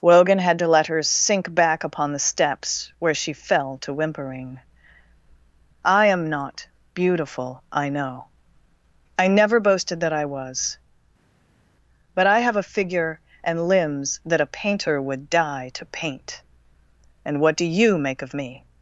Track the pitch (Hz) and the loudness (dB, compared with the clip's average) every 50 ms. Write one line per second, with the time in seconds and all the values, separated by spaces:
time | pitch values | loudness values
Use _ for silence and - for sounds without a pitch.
0 | - 175 175 175 180 185 196 190 180 180 170 170 175 165 160 156 151 - 160 160 | 8 8 8 8 8 6 4 2 4 2 2 2 4 4 4 4 4 2 -2 -2
1 | 147 - - - - - 208 190 180 180 165 170 165 165 160 160 - 147 - - | -2 0 -2 0 0 0 0 0 -2 -2 0 2 2 2 2 -2 -4 -8 -4 -4
2 | 147 143 143 139 - - - - 170 147 135 _ - - - - - - _ _ | -4 -4 -4 -4 -4 -4 0 0 0 0 0 _ -6 -8 -8 -8 -8 -12 _ _
3 | 170 165 151 - - - 147 - - - 196 160 139 135 135 131 - - 139 147 | -2 -2 -2 -2 -4 -8 -8 -10 -2 0 0 0 0 -4 -10 -10 -10 -8 -4 -4
4 | 156 160 151 - 139 131 131 131 127 127 131 127 _ _ _ _ _ - - - | -4 -4 -4 -8 -10 -10 -10 -12 -12 -14 -16 -18 _ _ _ _ _ -20 -20 -20
5 | _ _ _ _ _ _ - _ _ _ _ _ _ _ _ _ - 170 190 202 | _ _ _ _ _ _ -20 _ _ _ _ _ _ _ _ _ 0 2 4 6
6 | 214 208 190 180 165 156 151 143 139 - _ - - _ _ _ _ _ _ 175 | 4 4 4 2 -2 -4 -4 -6 -6 -8 _ -16 -20 _ _ _ _ _ _ -2
7 | 180 180 180 165 151 - - - 127 127 127 - _ _ - 147 143 139 139 147 | 0 0 0 0 -2 -6 -6 -8 -8 -8 -10 -16 _ _ -4 -4 -2 -2 -4 -4
8 | 143 131 127 127 - _ _ _ _ _ _ _ _ _ _ _ _ _ _ _ | -6 -6 -8 -12 -18 _ _ _ _ _ _ _ _ _ _ _ _ _ _ _
9 | _ _ _ - 185 190 196 202 214 208 233 233 202 208 190 180 - - 175 160 | _ _ _ 0 2 4 6 4 4 4 4 4 4 4 2 2 0 -6 -4 -2
10 | 170 160 156 151 151 143 143 135 131 131 127 - - - - _ _ _ _ _ | -2 -2 0 -2 -4 -4 -6 -8 -10 -8 -8 -6 -6 -6 -8 _ _ _ _ _
11 | _ _ _ _ _ _ _ _ _ _ _ _ _ _ _ _ _ _ _ _ | _ _ _ _ _ _ _ _ _ _ _ _ _ _ _ _ _ _ _ _
12 | _ _ _ 185 185 196 208 233 240 247 214 208 185 - - 214 196 175 185 175 | _ _ _ 0 2 4 4 4 2 2 0 -2 -4 -2 -4 -4 -2 -2 -2 -2
13 | 165 160 156 - _ _ _ _ - 170 165 165 170 175 190 190 170 151 147 139 | -2 -2 -6 -10 _ _ _ _ -4 -4 -2 -2 0 2 2 2 2 0 -4 -4
14 | 139 135 - - _ 165 170 156 147 - - - - 208 202 196 - 170 151 139 | -6 -8 -10 -10 _ -2 0 0 0 -2 -4 -6 -4 -4 -2 -2 -2 -2 -2 -2
15 | 135 135 135 131 143 - - 170 160 151 143 135 127 127 _ - - _ - - | -2 -4 -6 -8 -6 -2 0 0 0 0 -4 -10 -10 -12 _ -16 -16 _ -12 -8
16 | - 156 131 - _ - - - _ _ _ _ _ _ _ _ _ _ _ _ | -8 -8 -8 -10 _ -18 -18 -18 _ _ _ _ _ _ _ _ _ _ _ _
17 | _ _ _ _ _ 135 147 143 151 156 156 - 175 165 165 190 233 226 196 160 | _ _ _ _ _ -6 0 2 2 2 2 2 -2 -2 2 4 4 4 4 2
18 | 139 135 131 - 139 127 - 143 139 120 127 - _ _ _ _ | -2 -4 -6 -8 -10 -10 -8 -10 -10 -10 -14 -18 _ _ _ _